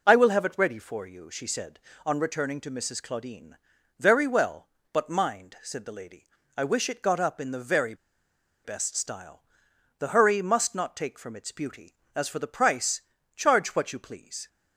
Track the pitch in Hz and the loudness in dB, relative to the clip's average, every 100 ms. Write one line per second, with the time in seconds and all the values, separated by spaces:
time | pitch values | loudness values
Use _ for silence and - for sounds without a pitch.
0 | - 233 240 202 180 - 190 110 - 110 | 8 8 8 4 0 0 0 0 -8 -8
1 | 92 90 80 - 117 - 85 - - - | -8 -14 -14 -12 -8 -8 -8 -14 -20 -10
2 | 156 147 156 156 139 143 143 127 - 120 | -4 -2 -2 -2 -4 -6 -8 -8 -8 -8
3 | - 120 127 101 78 - _ _ _ _ | -8 -8 -8 -14 -20 -20 _ _ _ _
4 | 170 247 285 240 110 78 _ _ _ 156 | 4 4 4 2 0 -2 _ _ _ -4
5 | - 170 170 101 92 - - 131 107 104 | -2 -2 -2 -4 -18 -18 -12 -10 -10 -14
6 | 92 87 _ _ _ - 139 240 - 233 | -16 -18 _ _ _ -6 0 0 -2 -2
7 | 202 175 175 - 135 127 123 165 117 110 | -2 0 -2 -2 -8 -8 0 0 0 -8
8 | _ _ _ _ _ _ - 104 - - | _ _ _ _ _ _ -12 -8 -6 -6
9 | - 101 87 - _ _ _ _ _ _ | -8 -10 -14 -20 _ _ _ _ _ _
10 | 139 220 214 202 185 226 - 190 165 - | 0 4 4 2 0 0 0 -4 -8 -6
11 | 143 - 127 107 - - 143 - 87 _ | -8 -8 -14 -12 -14 -8 -10 -10 -20 _
12 | _ 139 143 151 143 - 247 127 - - | _ -6 -6 -6 -8 2 2 2 -4 -6
13 | _ _ _ - 302 240 160 - - 131 | _ _ _ 0 4 4 4 -2 -2 -8
14 | - 104 _ - - _ _ | -12 -18 _ -14 -14 _ _